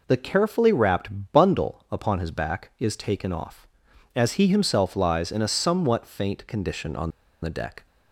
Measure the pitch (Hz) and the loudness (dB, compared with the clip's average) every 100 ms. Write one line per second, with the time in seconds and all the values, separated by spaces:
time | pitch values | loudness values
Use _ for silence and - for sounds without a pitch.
0 | _ 165 - 196 214 - 226 175 101 87 | _ -2 2 0 0 4 4 4 4 2
1 | - 98 101 139 190 127 69 - _ 101 | -2 -12 2 4 6 4 -2 -6 _ -6
2 | - 95 85 73 78 87 - _ 110 - | -2 -2 -4 -4 -4 -6 -10 _ -4 -4
3 | - 101 95 85 - - _ _ _ - | -4 -4 -4 -6 -8 -16 _ _ _ -20
4 | _ 131 120 - 196 208 190 110 92 98 | _ 0 0 2 4 4 2 0 0 0
5 | 90 82 90 107 107 - 175 185 151 117 | 0 0 -2 -2 -2 0 0 0 0 0
6 | - - 98 - - 110 82 - 82 71 | -4 -6 -4 -6 -8 -6 -4 -6 -8 -6
7 | 80 - _ _ 82 - 57 - _ _ | -6 -8 _ _ -8 -6 -10 -12 _ _
8 | _ | _